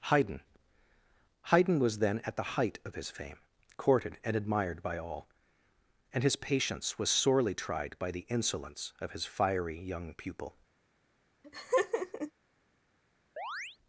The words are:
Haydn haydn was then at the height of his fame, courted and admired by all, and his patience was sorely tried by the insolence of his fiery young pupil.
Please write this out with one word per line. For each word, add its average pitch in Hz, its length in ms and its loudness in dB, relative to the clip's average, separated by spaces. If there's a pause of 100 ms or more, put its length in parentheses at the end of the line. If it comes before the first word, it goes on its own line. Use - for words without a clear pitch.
Haydn 139 360 4 (1080)
haydn 175 260 6
was 117 220 4
then 104 220 2
at - 140 -6
the - 220 -4
height 120 260 0
of - 120 -10
his 78 160 -6
fame, 71 260 -10 (400)
courted 123 460 2
and 110 120 0
admired 101 460 0
by 85 160 -2
all, 82 320 -8 (840)
and 123 120 0
his 135 120 4
patience - 640 -2
was 101 140 0
sorely 131 420 4
tried 78 460 -4
by 90 100 -2
the 90 160 -6
insolence 90 760 -4
of 87 120 -6
his - 160 -6
fiery 90 520 0
young 87 360 -6
pupil. - 420 -10 (3250)